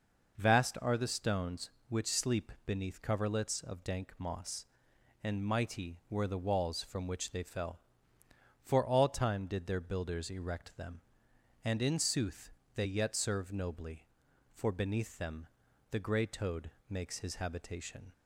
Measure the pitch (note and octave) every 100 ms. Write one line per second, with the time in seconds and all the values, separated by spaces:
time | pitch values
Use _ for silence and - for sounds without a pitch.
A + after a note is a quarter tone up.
0 | _ _ _ - G#2+ A#2 B2 - B2 A#2+
1 | B2 - A#2 G2+ F2+ F2+ - _ _ A2+
2 | - - C3 A#2 - - - F#2+ F#2+ -
3 | - G#2 G#2 G#2+ G#2+ - - F2 - F#2
4 | F#2+ - F2+ F2+ F2+ - - _ _ _
5 | _ _ A2 G2+ G2+ A2+ A#2 - F2 E2+
6 | _ G#2 G2+ F#2+ F#2 G2 E2+ D#2+ - F#2+
7 | F2+ F#2 - F#2 F2 F#2+ E2+ F2 _ _
8 | _ _ _ - - _ - C3+ B2 B2+
9 | C3+ - A#2+ G2 F#2+ G2 F2 F#2 F2 F#2+
10 | F2 E2+ D#2+ F#2+ F2 E2+ - - E2+ E2+
11 | _ _ _ _ _ _ A2+ A2 B2+ D#3+
12 | - D3 G2+ - - - _ - G2 G2+
13 | G#2+ - - G2+ F#2 G2 F2+ D#2+ D#2+ D#2
14 | _ _ _ _ _ - A2+ F#2+ G2 A2
15 | A2 - E2 D#2+ D#2+ _ _ _ _ A2
16 | F#2+ G#2+ A2+ - G2 E2 D#2+ - _ F#2+
17 | F2 - F2+ - F2+ E2+ - E2+ - -
18 | G2 -